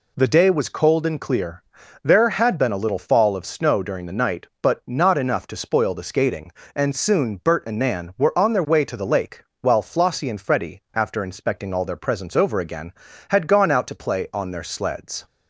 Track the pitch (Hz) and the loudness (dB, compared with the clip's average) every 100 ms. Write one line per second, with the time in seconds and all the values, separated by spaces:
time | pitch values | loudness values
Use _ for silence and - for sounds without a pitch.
0 | _ - 127 156 190 160 123 - 156 160 | _ 0 4 6 6 2 -2 2 2 4
1 | 160 156 - 123 87 87 _ _ - - | 0 -4 -2 -2 -2 -8 _ _ -20 -8
2 | 135 196 233 185 240 165 127 98 107 95 | 2 4 4 2 0 2 0 0 -2 -4
3 | - 123 107 95 87 - 160 110 92 92 | 2 4 4 0 -8 -2 0 0 -2 -6
4 | 87 101 120 87 - _ 135 120 - 123 | -6 -2 -2 -2 -10 _ 0 0 -4 0
5 | 185 165 127 104 - 110 - 147 107 87 | 2 2 0 -2 -4 -12 -2 0 2 -2
6 | 87 131 131 80 76 - - - 143 131 | -4 0 0 -2 -12 -20 -10 -2 -2 -2
7 | - 196 120 98 - 170 113 107 131 92 | 0 0 0 0 0 0 -2 -2 -2 -2
8 | 87 92 147 160 214 220 147 156 135 107 | -8 0 0 2 0 0 2 0 0 -4
9 | 98 139 87 - _ _ 127 113 - 160 | 0 0 -2 -14 _ _ 2 2 0 0
10 | 175 - 135 104 - 143 85 90 _ 110 | 0 0 -6 -6 -2 -2 -2 -12 _ -2
11 | 107 110 95 - - 101 98 92 92 87 | -2 -2 -6 -4 -4 -4 -4 -2 -2 -4
12 | - 107 90 139 190 104 87 80 82 _ | -4 -4 0 0 2 0 -4 -8 -12 _
13 | - - - 202 156 202 190 131 - - | -20 -20 -2 0 4 2 4 2 0 -8
14 | - 95 87 104 95 87 - - 95 71 | -4 -2 -2 -6 -6 -6 -8 -6 -6 -6
15 | - - - _ | -10 -14 -14 _